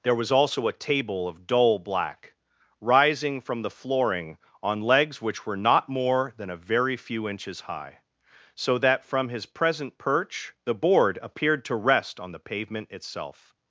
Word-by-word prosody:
There 125 -1 +3
was 115 +2 -3
also 135 +2 +3
a - - -1
table 105 -11 -2
of 90 +1 -12
dull 120 -2 +5
black, 90 - -5 0.5
rising 140 +4 +4
from 120 -1 -6
the 105 - -4
flooring 95 - -2 0.3
on 105 +1 -1
legs 135 +5 +4
which 110 -1 -5
were 105 -2 -4
not 115 +6 +4
more 130 -1 0
than 100 -3 -10
a 90 - -8
very 120 +9 0
few 110 -2 -6
inches 100 -1 -9
high, - - -11 0.6
so 125 - 0
that 130 0 +3
from 130 -2 -1
his 120 -4 -7
present 155 -5 -2
perch - - -2
the - - -1
board - - +4
appeared 150 -3 0
to 120 - -2
rest 110 - +2
on 90 0 -11
the 80 - -13
pavement 110 0 -7
itself. - - -12
120 Hz, 170 wpm, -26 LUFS, 105-135 Hz, 0.6 s, dull